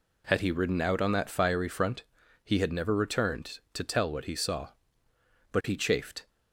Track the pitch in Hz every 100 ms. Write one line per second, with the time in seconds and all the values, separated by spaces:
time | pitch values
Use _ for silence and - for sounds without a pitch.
0 | _ _ - 95 95 82 90 90 82 95
1 | 98 101 - - 90 90 90 - 95 123
2 | - _ _ _ - 98 82 85 92 104
3 | 104 - 104 67 - - _ - - -
4 | 92 90 85 80 - 82 71 _ _ _
5 | _ _ _ _ _ - - 95 - 76
6 | - - - _ _